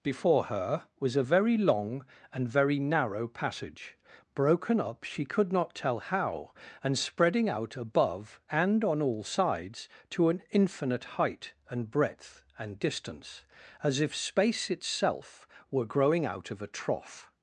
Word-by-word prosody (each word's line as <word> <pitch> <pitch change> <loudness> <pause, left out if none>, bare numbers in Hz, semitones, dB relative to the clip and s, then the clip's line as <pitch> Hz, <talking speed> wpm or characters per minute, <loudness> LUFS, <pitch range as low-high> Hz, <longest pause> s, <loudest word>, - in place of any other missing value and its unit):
Before - - +3
her - - -3
was 135 -2 -1
a 140 - +5
very 185 - +4
long 130 - +1 0.3
and 130 -1 -2
very 140 +4 +3
narrow 140 -7 0
passage, 115 - -7 0.4
broken 170 +11 +3
up 115 - -5
she 150 - -5
could 200 +6 +1
not 180 -4 0
tell - - -1
how, - - -3 0.3
and 135 0 0
spreading 185 - +3
out 115 - -4
above 110 -3 -1
and 195 +8 +3
on 155 -6 +1
all 115 -8 -1
sides 90 +7 -2 0.2
to 170 -3 +4
an 170 +3 -1
infinite 180 - 0
height - - -1 0.2
and 120 -3 -5
breadth 145 +4 -2
and 105 -3 -10
distance - - -5 0.4
as 145 -2 +2
if 155 -1 0
space 210 +1 +1
itself 180 - -2 0.2
were 130 -3 0
growing 140 +7 +3
out - - -6
of 110 -3 -9
a 105 - -7
trough. - - -6
140 Hz, 150 wpm, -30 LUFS, 120-175 Hz, 0.4 s, a